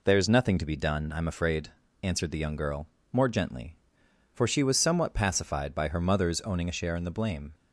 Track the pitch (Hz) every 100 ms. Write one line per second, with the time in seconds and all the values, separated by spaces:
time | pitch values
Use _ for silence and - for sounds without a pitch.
0 | - 98 95 120 117 90 76 73 80 76
1 | 76 80 80 - 82 78 - _ _ _
2 | 95 87 85 78 76 76 73 73 76 _
3 | _ 123 131 107 82 62 60 - _ _
4 | _ _ _ - 180 - 135 131 160 170
5 | 165 - 101 - - 73 71 76 76 85
6 | 87 98 87 82 110 90 87 - 85 85
7 | 87 85 110 76 73 78 _